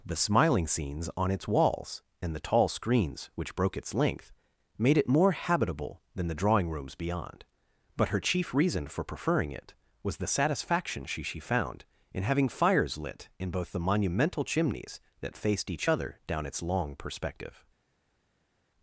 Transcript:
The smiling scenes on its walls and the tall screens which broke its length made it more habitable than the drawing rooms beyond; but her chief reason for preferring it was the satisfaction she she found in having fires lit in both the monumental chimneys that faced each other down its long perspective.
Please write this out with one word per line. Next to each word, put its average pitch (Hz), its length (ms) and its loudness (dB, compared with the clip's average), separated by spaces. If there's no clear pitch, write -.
The 85 120 -4
smiling 110 500 4
scenes 76 500 -4
on 92 140 2
its 95 180 -2
walls - 540 0
and 82 120 -2
the 78 40 -4
tall 113 280 4
screens 101 680 0
which - 200 -6
broke 92 220 0
its - 160 -8
length - 380 0
made 135 220 4
it 151 100 4
more 170 240 6
habitable 85 720 -2
than 90 120 0
the 82 60 0
drawing 92 380 4
rooms 71 240 -6
beyond; 85 500 -6
but 107 120 4
her 104 100 2
chief - 320 0
reason 123 360 2
for - 160 -4
preferring 90 480 0
it - 240 -12
was 98 160 -2
the 92 80 -2
satisfaction 147 800 -2
she - 160 -6
she - 180 -8
found 82 460 -2
in 98 80 -2
having 135 260 2
fires 165 480 2
lit 76 400 -10
in 92 140 -4
both 90 220 -4
the 92 60 -2
monumental 101 640 2
chimneys - 560 -2
that - 180 -6
faced - 320 0
each 87 180 -2
other 110 420 -2
down 78 200 -2
its - 160 -8
long 82 320 -2
perspective. - 680 -8